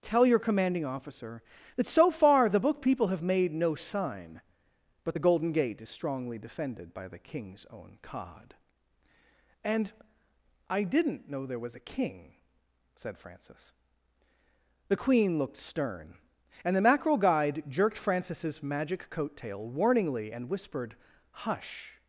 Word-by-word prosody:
Tell 235 +3 +5
your 240 -2 +6
commanding 185 -6 +1
officer 130 -4 -9 0.3
that 245 - 0
so 330 +2 +7
far 290 -7 +7
the 205 0 +4
Book 290 +5 0
People 255 -4 +3
have 185 -3 -3
made 185 -1 +2
no 165 0 0
sign, 145 - -6 0.6
but 165 - -4
the 170 - -4
golden 170 -2 +3
gate 125 -10 -1
is 110 - -13
strongly 125 -3 -6
defended 115 - -9
by 95 - -11
the 85 -2 -16
King's 95 -2 -12
Own - - -19
Cod, - - -13 1.1
and," 215 -1 -1 0.8
"I 200 +2 0
didn't 290 - 0
know 135 -1 -7
there 120 -2 -7
was 120 0 -9
a - - -17
King," - - -6 0.6
said - - -10
Francis. - - -19 1.2
The 200 - +2
Queen 215 - +3
looked 135 -3 -3
stern, - - -6 0.5
and 180 +2 +1
the 190 - +3
Mackerel 290 +7 +5
guide 155 -6 +3
jerked 210 - +1
Francis's 170 -5 -3
magic 150 +5 -5
coattail 145 - -7
warningly 145 - +1
and 120 +1 -9
whispered 155 - -6 0.3
"Hush!" - - -8
170 Hz, 140 wpm, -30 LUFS, 130-210 Hz, 1.2 s, so